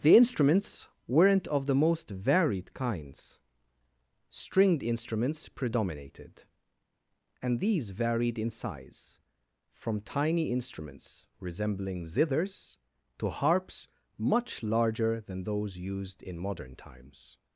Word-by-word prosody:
The 155 - +10
instruments 200 - +4 0.2
weren't 190 +8 +5
of 140 -2 0
the 135 - +3
most 160 +2 +2
varied 100 - +1
kinds; 90 - -5 0.9
stringed 190 -6 +3
instruments 115 +5 -1
predominated, 95 - -4 0.9
and 125 -1 0
these 175 - 0
varied 115 +3 0
in 110 +1 -1
size 70 - -6 0.5
from 105 -2 -4
tiny 155 - 0
instruments 80 - -5
resembling 95 -1 -3
zithers 155 - 0 0.4
to - - -1
harps 175 +6 +1 0.3
much 240 - 0
larger 115 0 +1
than 95 -3 -7
those 105 -2 -3
used 95 +1 -6
in 90 -2 -8
modern 85 -9 -6
times. 65 +2 -14
115 Hz, 105 wpm, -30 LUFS, 95-150 Hz, 0.9 s, The